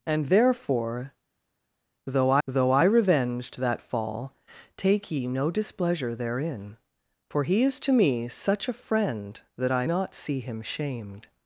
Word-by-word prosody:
And 155 -2 0
therefore, 135 - +2 0.9
though 130 -1 +2
I 140 +2 +5
though 130 -1 +2
I 135 +6 +6
revenged 150 - +3
that 125 -2 -1
fall, 115 +3 -5 0.4
take 200 +1 +1
ye 130 -5 -2
no 135 +4 0
displeasure 175 - -2
therein, 120 -3 -5 0.5
for 145 -1 0
he 200 - +2
is 270 -1 +1
to 270 - +2
me 135 - +3
such 195 - -1
a 250 - -1
friend 155 - -3 0.2
that 130 0 0
I 125 +2 +1
not 180 +6 -2
see 140 -3 -4
him 115 -3 -8
shamed. 115 -6 -6
135 Hz, 145 wpm, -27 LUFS, 120-185 Hz, 0.9 s, I